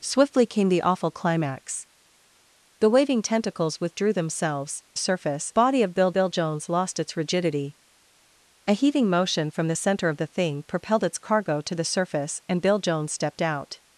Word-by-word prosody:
Swiftly 270 -3 +4
came 205 -3 +1
the 180 -2 +3
awful 175 -1 +1
climax. 160 -6 -3 0.9
The 215 - +6
waving 260 0 +4
tentacles 200 -8 -1
withdrew 190 +5 0
themselves, 160 -5 -3
surface 160 -5 -2
body 245 +1 +5
of 180 -3 -4
Bill 185 0 +4
Bill 190 0 +2
Jones 160 -2 -3
lost 175 0 -1
its 160 - -5
rigidity, 155 -3 -2 0.9
a 205 - +5
heaving 280 +1 +3
motion 175 -3 +1
from 165 +1 -2
the 165 - 0
center 195 0 +1
of 155 - -2
the 160 - -3
Thing 155 -4 -3
propelled 200 +5 -1
its 170 - -1
cargo 195 -9 0
to 175 +4 -6
the 165 - -2
surface 155 -4 -2
and 180 -1 0
Bill 200 +2 +3
Jones 160 -4 -1
stepped 155 +2 -4
out! 155 -4 -3
175 Hz, 165 wpm, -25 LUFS, 160-200 Hz, 0.9 s, The